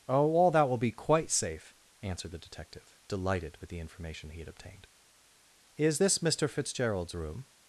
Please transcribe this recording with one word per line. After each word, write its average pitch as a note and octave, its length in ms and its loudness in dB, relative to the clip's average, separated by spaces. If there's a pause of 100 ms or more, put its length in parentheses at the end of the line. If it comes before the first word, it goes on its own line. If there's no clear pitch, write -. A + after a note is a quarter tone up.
"Oh, D3 260 4
all F3 180 8
that D#3 160 6
will B2+ 120 0
be A#2 120 2
quite D#3 380 2
safe," - 460 -2 (260)
answered F#2 300 -6
the E2+ 80 -10
detective, - 580 -16 (100)
delighted F#2 500 -4
with - 120 -14
the F2 100 -10
information D#2+ 520 -12
he D#2+ 80 -14
had D#2+ 80 -12
obtained. F#2+ 400 -18 (880)
"Is D3+ 240 2
this F#3+ 240 2
Mister D#3+ 260 2
Fitzgerald's A2 680 -2
room?" E2+ 320 -8 (240)